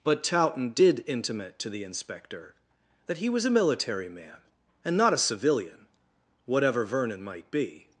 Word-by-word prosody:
But 150 Hz, -1 st, +1 dB
Towton 160 Hz, -8 st, +1 dB
did 175 Hz, +9 st, +5 dB
intimate 115 Hz, -7 st, -5 dB
to 115 Hz, -, -5 dB
the 105 Hz, -1 st, -8 dB
Inspector 90 Hz, -1 st, -11 dB, 0.5 s
that 175 Hz, -, -5 dB
he 225 Hz, +7 st, -2 dB
was 240 Hz, 0 st, 0 dB
a 260 Hz, -, +2 dB
military 160 Hz, -, +1 dB
man 85 Hz, -3 st, -17 dB, 0.5 s
and 170 Hz, +2 st, -1 dB
not 230 Hz, +1 st, +6 dB
a -, -, +1 dB
civilian, 115 Hz, -4 st, 0 dB, 0.6 s
whatever 130 Hz, -2 st, +2 dB
Vernon 115 Hz, -4 st, -3 dB
might 95 Hz, -4 st, -13 dB
be. -, -, -4 dB
125 Hz, 160 wpm, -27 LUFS, -, 0.6 s, not